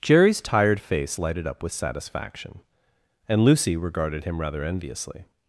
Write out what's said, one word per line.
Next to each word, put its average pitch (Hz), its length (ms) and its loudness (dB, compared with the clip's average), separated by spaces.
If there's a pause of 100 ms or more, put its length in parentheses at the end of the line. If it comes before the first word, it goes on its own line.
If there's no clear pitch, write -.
Jerry's 185 400 6
tired 104 380 2
face 71 400 -4
lighted 82 280 -4
up 67 160 -8
with 85 120 -6
satisfaction, - 880 -10 (680)
and 110 160 4
Lucy 127 320 4
regarded 80 480 -4
him 85 160 -4
rather 76 240 -4
enviously. 85 640 -8 (220)